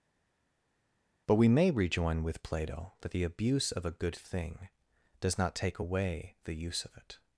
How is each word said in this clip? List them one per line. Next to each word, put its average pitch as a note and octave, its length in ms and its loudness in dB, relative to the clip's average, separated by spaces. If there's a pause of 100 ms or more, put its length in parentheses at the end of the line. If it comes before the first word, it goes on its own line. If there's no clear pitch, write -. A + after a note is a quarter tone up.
(1300)
But G#2+ 80 6
we A2+ 140 8
may D#3 220 6
rejoin E2+ 520 2
with E2 200 -4
Plato E2 580 -6
that - 140 -8
the F2+ 120 0
abuse A#2+ 480 0
of F2+ 140 -6
a E2 60 -2
good E2+ 240 -4
thing E2+ 520 -8 (520)
does F#2 180 0
not F2+ 180 0
take - 240 -4
away F2+ 640 -4
the E2 100 -6
use E2 300 -6
of - 140 -16
it. - 200 -18 (200)